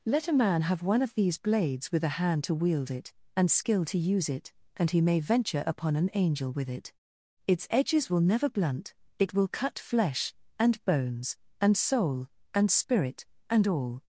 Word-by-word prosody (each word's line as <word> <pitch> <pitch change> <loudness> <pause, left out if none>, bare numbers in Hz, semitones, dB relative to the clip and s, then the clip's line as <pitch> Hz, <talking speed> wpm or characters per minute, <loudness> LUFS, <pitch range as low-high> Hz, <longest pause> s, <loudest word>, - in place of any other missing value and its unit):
"Let 295 +8 0
a 330 - 0
man 200 - +3
have 175 +1 -1
one 205 +8 +2
of 245 -3 -4
these 185 -6 +1
blades 170 -13 -1
with 165 -1 0
a 155 -1 -1
hand 170 -4 0
to 165 - -1
wield 155 -5 0
it, 130 -1 -8 0.2
and 180 -3 +4
skill 200 -7 +3
to 180 +4 -2
use 180 -1 0
it, 135 -1 -6 0.2
and 170 -2 +1
he 170 - +2
may 170 0 +3
venture 170 -3 0
upon 160 -1 -1
an 170 +5 +1
angel 150 -9 0
with 135 0 -5
it. 125 - -8 0.6
Its 180 -3 +1
edges 280 - +2
will 175 -1 +2
never 225 +11 +3
blunt. 155 - -3 0.2
It 195 -1 +1
will 195 -1 +3
cut 270 +8 -4
flesh, 205 - -1 0.2
and 225 0 +2
bones, 125 -7 -1 0.2
and 200 0 +4
soul, 150 - 0 0.3
and 205 -1 +4
spirit, 170 - +1 0.2
and 220 -3 +3
all." 130 -9 -2
175 Hz, 190 wpm, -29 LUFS, 150-210 Hz, 0.6 s, and